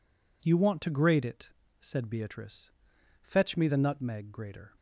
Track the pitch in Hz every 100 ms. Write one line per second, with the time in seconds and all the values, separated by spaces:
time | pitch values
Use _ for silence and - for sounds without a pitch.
0 | _ _ _ _ 165 170 202 170 175 139
1 | 165 156 123 - - _ _ _ - 139
2 | 113 113 104 - 104 - - _ _ _
3 | _ _ _ 196 190 170 160 139 139 139
4 | 123 107 101 104 104 98 92 _